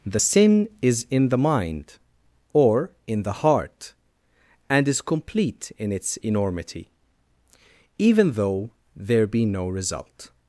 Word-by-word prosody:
The 105 +1 -3
sin 210 - +5
is 120 -1 +1
in 135 0 +2
the 125 0 0
mind, 90 - -2 0.6
or - - +3
in 110 -2 -4
the 100 0 -7
heart, 150 -3 0 0.8
and 140 +1 +3
is 140 - +1
complete 170 +6 -4
in 105 -1 -5
its 95 -1 -4
enormity, 100 -6 -5 1.1
even 215 -5 +4
though 100 -1 -3 0.3
there 110 +1 +1
be 115 +3 -1
no 95 -4 -3
result. 95 0 -7
115 Hz, 125 wpm, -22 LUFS, 100-145 Hz, 1.1 s, sin